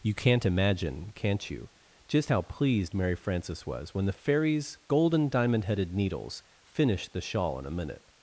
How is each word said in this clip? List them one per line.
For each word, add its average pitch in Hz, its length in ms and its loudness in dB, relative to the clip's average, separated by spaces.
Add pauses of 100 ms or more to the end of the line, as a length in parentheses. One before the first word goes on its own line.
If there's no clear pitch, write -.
You 107 120 0
can't 123 320 2
imagine, 90 680 0
can't - 380 -2
you, 58 200 -10 (380)
just 147 240 0
how 107 120 4
pleased 113 520 0
Mary 92 220 2
Frances 87 500 -4
was 65 280 -8
when 98 120 0
the 98 80 0
fairy's 151 640 0 (100)
golden 156 420 4
diamond 120 360 2
headed 95 280 0
needles 90 480 -2 (220)
finished - 500 0
the 92 80 -2
shawl 82 380 -2
in 67 60 -8
a 71 60 -6
minute? 80 380 -6 (140)